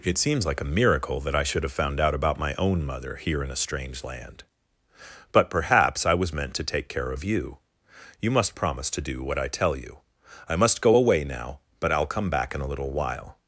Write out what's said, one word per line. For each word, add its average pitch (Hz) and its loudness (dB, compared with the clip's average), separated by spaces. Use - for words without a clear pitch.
It 90 0
seems 143 0
like 71 -2
a 71 -2
miracle 76 2
that 73 -2
I 73 2
should 76 0
have 69 -4
found 71 -2
out 76 2
about 71 0
my 73 -2
own 92 2
mother 65 -6
here 76 -2
in 67 -6
a 64 -8
strange 65 -6
land. 64 -12
But - 6
perhaps 85 4
I 85 6
was 87 0
meant 71 -6
to - -4
take - -4
care 64 -4
of 67 -6
you. 92 -4
You 110 0
must 123 2
promise 69 -2
to - -4
do 65 -6
what 69 -2
I 67 -2
tell 78 0
you. - -14
I 82 0
must 113 4
go 113 8
away 110 6
now, 64 -8
but 80 2
I'll 76 2
come 101 -2
back 71 -2
in 71 -2
a 67 -4
little 67 -4
while." 64 -4